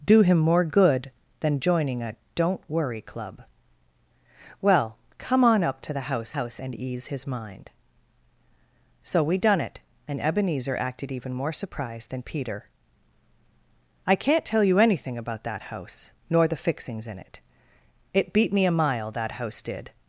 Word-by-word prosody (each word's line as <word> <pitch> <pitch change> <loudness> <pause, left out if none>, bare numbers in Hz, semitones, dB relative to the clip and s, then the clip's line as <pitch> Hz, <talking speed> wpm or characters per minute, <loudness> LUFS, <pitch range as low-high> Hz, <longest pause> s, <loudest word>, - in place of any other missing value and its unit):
Do 215 +6 +8
him 180 -4 +6
more 170 +3 +4
good 145 -7 +4 0.3
than 150 -3 +1
joining 145 -6 +1
a 115 -2 -6 0.2
'don't 170 +2 -1
worry 145 -8 -2
club.' - - -11 1.2
Well, 155 - +3 0.2
come 260 0 +2
on 225 -5 +6
up 135 -5 -2
to 150 - -5
the 140 0 -5
house 120 0 0
house 120 -4 -3
and 130 -1 -7
ease 125 +1 -6
his 140 0 -4
mind." 110 -7 -8 1.3
So 170 - +5
we 170 +5 +1
done 200 -3 +4
it, - - -7 0.3
and 140 -1 -4
Ebenezer 155 -6 0
acted 130 +2 -4
even 130 0 -6
more 140 +5 -3
surprised 130 - -3
than 130 -1 -7
Peter. 120 -8 -7 1.4
I 190 - +6
can't 300 - +2
tell 220 -1 +3
you 190 0 +4
anything 170 - +3
about 115 -1 -7
that 110 -4 -6
house, - - -5 0.2
nor 165 -1 +5
the 165 0 -3
fixings 120 -9 -3
in 105 -4 -10
it; - - -16 0.7
it 195 - +2
beat 215 -1 +4
me 200 -1 +3
a 170 -3 +2
mile 120 -8 0
that 110 0 -4
house 120 -3 -2
did. - - -8
140 Hz, 165 wpm, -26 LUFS, 125-180 Hz, 1.4 s, Do